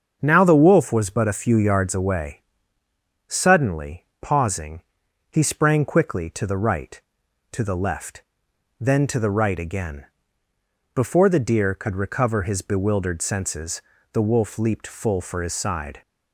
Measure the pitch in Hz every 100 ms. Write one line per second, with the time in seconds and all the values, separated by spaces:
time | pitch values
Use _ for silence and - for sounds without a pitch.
0 | _ _ 139 165 185 151 165 196 - 113
1 | 101 120 107 101 - 113 104 98 95 98
2 | 95 92 73 - _ _ _ _ _ _
3 | _ _ _ - 185 185 123 80 73 85
4 | _ _ - 147 117 87 76 80 _ _
5 | _ _ _ 156 147 - 151 151 143 170
6 | 151 95 82 - 95 95 110 85 64 -
7 | _ _ _ _ _ - 101 90 98 76
8 | - - _ _ _ _ _ _ 117 139
9 | 143 123 107 101 107 85 85 98 85 71
10 | - _ _ _ _ _ _ _ _ -
11 | 120 170 196 175 117 113 98 95 113 92
12 | 101 - 123 110 92 95 - 98 101 104
13 | 92 85 - 98 90 76 80 - _ _
14 | _ 117 107 117 104 - 110 104 - -
15 | 117 95 - 90 87 - 104 85 73 -
16 | _ _ _